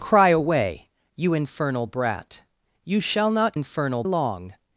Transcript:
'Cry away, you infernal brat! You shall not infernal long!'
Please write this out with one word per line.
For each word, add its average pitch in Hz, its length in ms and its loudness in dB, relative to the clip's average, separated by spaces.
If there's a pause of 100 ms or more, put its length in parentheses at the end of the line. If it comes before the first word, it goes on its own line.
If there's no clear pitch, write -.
'Cry 196 280 6
away, 147 600 0 (260)
you 165 200 0
infernal 139 500 -2
brat! 110 560 -4 (420)
You 196 160 -2
shall 214 300 0
not 220 280 0
infernal 139 500 -4
long!' 110 540 -4 (200)